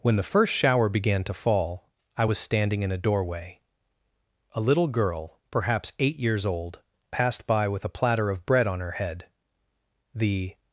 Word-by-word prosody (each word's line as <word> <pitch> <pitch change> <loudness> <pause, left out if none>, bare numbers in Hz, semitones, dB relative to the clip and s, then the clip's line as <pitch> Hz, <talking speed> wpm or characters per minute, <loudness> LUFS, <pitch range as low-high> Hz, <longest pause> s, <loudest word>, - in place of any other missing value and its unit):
When 120 -3 +3
the 100 - +1
first 205 - +3
shower 125 -6 +4
began 100 -2 0
to 105 - -5
fall 95 -4 -1 0.3
I 115 - +3
was 110 -1 +3
standing 105 -2 +2
in 95 - -2
a 95 - -2
doorway. 90 -3 -3 0.9
A 110 - -4
little 145 +9 +3
girl, 95 - -3
perhaps - - -1
eight 140 +4 +1
years 110 -5 -1
old, 85 -3 -4 0.3
passed 125 -1 0
by 105 -2 +2
with 100 0 -5
a - - -6
platter 115 -5 +1
of 90 -2 -7
bread 130 -3 +4
on 95 -2 -3
her 90 -1 -6
head. 90 -2 -6 0.9
The 100 -4 -2
105 Hz, 175 wpm, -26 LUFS, 95-115 Hz, 0.9 s, shower